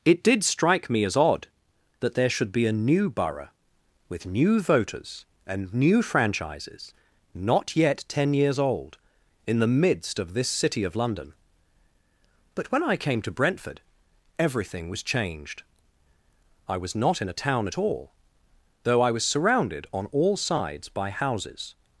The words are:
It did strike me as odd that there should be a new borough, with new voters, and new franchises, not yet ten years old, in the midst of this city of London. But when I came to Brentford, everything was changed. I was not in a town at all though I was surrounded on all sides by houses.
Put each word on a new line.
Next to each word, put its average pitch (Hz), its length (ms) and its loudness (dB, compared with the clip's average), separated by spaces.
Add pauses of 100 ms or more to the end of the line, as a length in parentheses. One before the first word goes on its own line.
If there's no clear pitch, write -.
It 175 200 6
did 226 200 6
strike - 460 2
me 110 140 2
as 95 120 0
odd 143 320 2 (520)
that 120 160 -2
there 127 140 4
should 113 220 -2
be 120 140 2
a 110 80 2
new 147 360 2
borough, 78 400 -4 (600)
with 87 160 -8
new 147 340 2
voters, - 680 0 (200)
and 95 280 -6
new 160 280 4
franchises, 98 920 -2 (420)
not 104 400 0
yet 156 320 2
ten 143 260 0
years 139 240 2
old, 110 400 -2 (480)
in 117 140 2
the 113 80 4
midst 135 500 2
of 87 160 -6
this 123 160 -2
city - 340 -2
of 92 120 -4
London. 101 380 -4 (1200)
But - 160 -6
when 294 120 2
I 254 120 2
came 123 280 -2
to 107 80 -6
Brentford, 127 500 -2 (580)
everything 107 500 -2
was 101 140 -6
changed. 82 580 -4 (1080)
I 92 100 -4
was 90 180 -6
not 127 260 0
in 98 80 -4
a 87 100 -8
town 123 280 0
at - 100 -6
all 175 340 -4 (720)
though 120 180 4
I 123 100 4
was 117 120 -2
surrounded 147 680 0
on 98 180 -4
all 175 240 2
sides 95 540 -4
by 98 220 -4
houses. - 640 -4 (240)